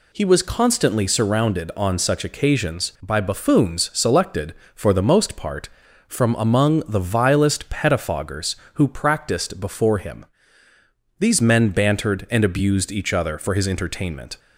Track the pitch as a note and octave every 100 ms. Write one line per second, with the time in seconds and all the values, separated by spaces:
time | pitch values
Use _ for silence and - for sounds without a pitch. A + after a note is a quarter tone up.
0 | _ - G3 F3+ - - A#3+ - C#3 G#2+
1 | G2 - G#2 G#2+ A2+ F2 E2 - G2+ F2+
2 | - F#2 F2+ - C#3+ C#3 F2+ E2+ - _
3 | F#2+ G#2+ F#2+ F#2+ - C4+ G2 E2+ - -
4 | A#2 D3 F#3 E2 D#2 - - - G#2+ F#2
5 | G2+ G3 - - D2+ C#2+ - _ _ _
6 | _ - A#2 A#2 A2 C3 D3 D#3+ - G#2+
7 | F2+ A#2 B2+ D3 D3 - - - D#3 C3
8 | - D#2 D2 C#2+ - - - - C#3+ -
9 | D3 D3+ - F2 - F#2+ F#2+ - A2 G#2
10 | F2 A#1 - _ _ _ _ _ _ _
11 | _ _ G#3+ A3 A#2 A#2 A2+ F#2 G#2 G#2
12 | A2 G2 - A#2 G#2 F#2 G2 G2 - G2+
13 | - F#2+ D#2+ D2+ - G2 G2 F2+ F2 -
14 | F#2 C#2+ A#1+ - _